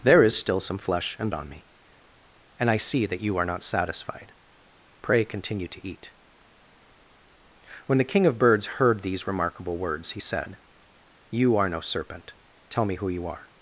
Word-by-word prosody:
There - - +9
is 110 +1 +6
still 95 - +3
some 95 0 -2
flesh 90 -3 -2
and 110 0 -3
on 75 -2 -9
me, - - -19 0.9
and 120 -1 +2
I 110 - +3
see 120 +2 +5
that 90 -3 -5
you 105 -3 -2
are 90 - +1
not 90 0 -5
satisfied. - - -3 0.7
Pray 115 -3 +3
continue 100 -3 -6
to - - -11
eat." - - -14 1.7
When 135 -1 +3
the 130 0 +1
king 200 -1 +4
of 150 -9 +3
birds 110 -3 +3
heard 115 -6 +4
these 95 -1 -4
remarkable 85 -2 -4
words, 85 -3 -4
he - - -6
said: - - -2 0.7
"You 120 -1 +3
are 100 -2 +2
no 80 -1 -5
serpent. - - -5 0.4
Tell 115 - 0
me 95 -2 -3
who 95 +1 -5
you 90 -1 -5
are." 85 - -11
100 Hz, 175 wpm, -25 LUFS, 90-115 Hz, 1.7 s, There